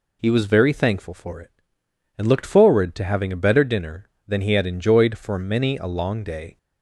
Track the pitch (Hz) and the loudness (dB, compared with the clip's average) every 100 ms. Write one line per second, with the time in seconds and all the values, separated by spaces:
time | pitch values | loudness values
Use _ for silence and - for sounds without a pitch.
0 | _ _ 117 117 101 110 135 147 127 98 | _ _ 0 0 2 4 4 2 -2 -2
1 | - - 95 85 87 _ _ _ _ _ | -8 -16 -14 -14 -18 _ _ _ _ _
2 | _ - 107 131 - 190 214 117 90 - | _ -4 0 0 2 4 6 4 0 -4
3 | 95 101 95 90 98 123 139 110 80 85 | -4 -2 -4 0 2 2 2 -4 -6 -14
4 | - _ - 101 98 104 90 90 110 113 | -18 _ -6 -4 0 0 -2 -4 2 4
5 | 113 113 - 98 92 113 135 135 90 87 | 2 -2 -8 -6 -4 -4 -4 -4 -6 -4
6 | 90 110 98 80 82 _ _ _ | -4 -6 -8 -10 -12 _ _ _